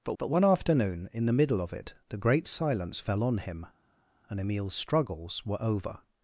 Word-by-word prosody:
But - - -5
but - - -5
one 175 +6 +2
afternoon, 125 - +2
in 115 +1 -3
the 115 - +2
middle 135 -7 +3
of 85 - -6
it, - - -12
the 105 - -8
great 120 +9 +2
silence 110 - +2
fell 105 +2 -2
on 120 -4 0
him, 85 -2 -10 0.7
and 100 - -6
Emile's 100 -1 -3
struggles 105 - 0
were 105 -1 -5
over. 110 -4 -4
105 Hz, 195 wpm, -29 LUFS, 95-135 Hz, 0.7 s, middle